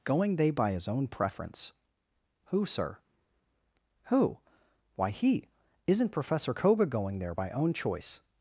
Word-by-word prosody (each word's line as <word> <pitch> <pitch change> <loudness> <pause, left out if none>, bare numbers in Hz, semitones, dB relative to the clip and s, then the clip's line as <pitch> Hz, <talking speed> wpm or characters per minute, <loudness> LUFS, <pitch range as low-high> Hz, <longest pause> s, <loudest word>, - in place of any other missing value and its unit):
"Going 185 +9 +2
they 155 -2 +4
by 105 -9 +1
his 90 -2 -2
own 135 +2 -1
preference? 100 -4 -3 0.7
Who, 195 +3 +1
Sir?" - - -1 1.1
"Who? - - +3 0.6
Why, 95 0 0
he! 255 - +2 0.4
Isn't 215 +6 +4
Professor 150 -4 -1
Koga 210 - +5
going 100 -7 -3
there 85 -2 -6
by 95 +2 -4
own 160 +5 +1
choice?" - - -4
145 Hz, 135 wpm, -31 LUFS, -, 1.1 s, Koga